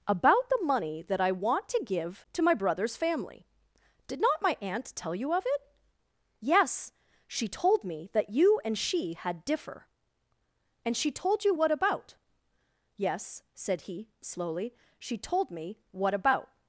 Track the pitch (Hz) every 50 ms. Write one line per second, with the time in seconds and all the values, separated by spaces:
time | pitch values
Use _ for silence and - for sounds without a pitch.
0 | _ - 202 175 - 269 370 480 508 - 539 494 381 285 269 226 175 156 156 160
1 | 196 - 196 185 185 190 190 185 190 220 262 359 - - - 480 254 - 196 175
2 | 160 175 190 - - _ - - 320 339 339 208 196 190 160 175 202 240 - -
3 | 330 330 339 269 180 101 - - - _ _ _ _ _ _ _ _ _ _ _
4 | _ - - 262 392 508 622 605 - 359 269 - 208 196 180 233 277 - - -
5 | - 170 175 196 247 285 330 370 381 494 571 554 - _ _ _ _ _ _ _
6 | _ _ _ _ _ _ _ _ 214 247 320 392 349 262 - - - - _ _
7 | _ _ _ _ _ _ - - 240 196 - - - 370 440 - - 185 165 151
8 | 165 202 _ 220 - - 208 254 339 403 427 - - 220 220 208 - - - 339
9 | 220 165 170 - - 180 175 165 - - 302 302 - - - - - _ _ _
10 | _ _ _ _ _ _ _ _ _ _ _ _ _ _ _ _ _ 233 233 -
11 | - 302 - - - 370 415 415 - 403 370 302 320 311 311 277 370 415 370 -
12 | - - - _ _ _ _ _ _ _ _ _ _ _ _ _ _ _ _ -
13 | 202 175 156 202 - - - - _ _ _ - - - 185 170 - - 175 170
14 | 220 _ _ _ - - - 185 175 170 160 175 202 247 _ _ _ _ _ _
15 | - - 233 208 - - - 370 381 - 175 165 156 180 220 _ _ _ - 185
16 | 196 196 190 202 180 269 254 160 - _ _ _ _